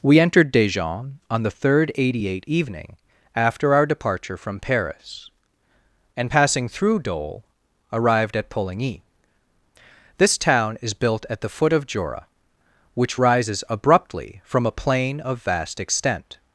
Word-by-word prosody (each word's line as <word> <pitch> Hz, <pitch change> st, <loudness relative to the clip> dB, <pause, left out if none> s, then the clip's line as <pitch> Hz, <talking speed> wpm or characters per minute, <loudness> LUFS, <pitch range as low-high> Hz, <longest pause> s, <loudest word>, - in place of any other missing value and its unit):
We 145 Hz, +3 st, +8 dB
entered 170 Hz, -3 st, +5 dB
Dijon 110 Hz, -, 0 dB
on 115 Hz, 0 st, -1 dB
the 105 Hz, -, -1 dB
third 140 Hz, -, +2 dB
eighty 125 Hz, -4 st, -1 dB
eight 95 Hz, -2 st, -5 dB
evening 160 Hz, 0 st, -4 dB, 0.4 s
after 115 Hz, +5 st, +2 dB
our 145 Hz, +1 st, +6 dB
departure 155 Hz, 0 st, -4 dB
from 100 Hz, -2 st, -9 dB
Paris, -, -, -4 dB, 0.9 s
and 120 Hz, 0 st, -3 dB
passing 145 Hz, -3 st, +3 dB
through 210 Hz, -, 0 dB
Dole, 75 Hz, 0 st, -7 dB, 0.5 s
arrived 115 Hz, -1 st, +2 dB
at 105 Hz, -, -3 dB
Poligny. 105 Hz, +4 st, -6 dB, 1.2 s
This -, -, +5 dB
town 110 Hz, -1 st, +2 dB
is 115 Hz, -3 st, -4 dB
built 110 Hz, 0 st, -1 dB
at 110 Hz, -2 st, -7 dB
the 110 Hz, -, -5 dB
foot 155 Hz, +9 st, 0 dB
of 155 Hz, -3 st, +2 dB
Jura, 130 Hz, -, -6 dB, 0.7 s
which 125 Hz, +1 st, -1 dB
rises 120 Hz, -5 st, +2 dB
abruptly 105 Hz, -2 st, +1 dB
from 125 Hz, -2 st, -1 dB
a 110 Hz, -, 0 dB
plain 135 Hz, +3 st, -1 dB
of 130 Hz, -4 st, -6 dB
vast 80 Hz, -5 st, -3 dB
extent. -, -, -2 dB
120 Hz, 140 wpm, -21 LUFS, 110-140 Hz, 1.2 s, We